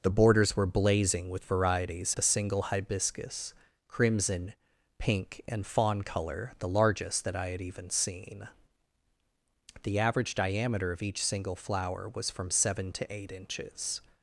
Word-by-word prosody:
The -, -, +4 dB
borders 110 Hz, 0 st, +7 dB
were 100 Hz, -, +3 dB
blazing 95 Hz, -2 st, +3 dB
with 95 Hz, +1 st, -7 dB
varieties 90 Hz, -1 st, +1 dB
the -, -, -6 dB
single 100 Hz, -1 st, +4 dB
hibiscus, 100 Hz, -1 st, -3 dB, 0.3 s
crimson, 100 Hz, -4 st, +1 dB, 0.5 s
pink, 95 Hz, -3 st, -2 dB
and 105 Hz, -4 st, -5 dB
fawn 105 Hz, -2 st, +1 dB
color, -, -, -6 dB
the -, -, -4 dB
largest 105 Hz, +2 st, +2 dB
that -, -, -4 dB
I 90 Hz, +1 st, -3 dB
had 90 Hz, +1 st, -6 dB
even 90 Hz, 0 st, -11 dB
seen. -, -, -2 dB, 1.3 s
The 100 Hz, +1 st, -1 dB
average 115 Hz, 0 st, +1 dB
diameter 100 Hz, -1 st, 0 dB
of 85 Hz, -, -7 dB
each 100 Hz, 0 st, -2 dB
single 95 Hz, -3 st, -1 dB
flower 95 Hz, -1 st, -5 dB
was -, -, -3 dB
from 90 Hz, -1 st, -7 dB
seven 95 Hz, -1 st, +3 dB
to -, -, -6 dB
eight 100 Hz, -1 st, -10 dB
inches. 95 Hz, 0 st, -6 dB
100 Hz, 145 wpm, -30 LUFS, 90-105 Hz, 1.3 s, borders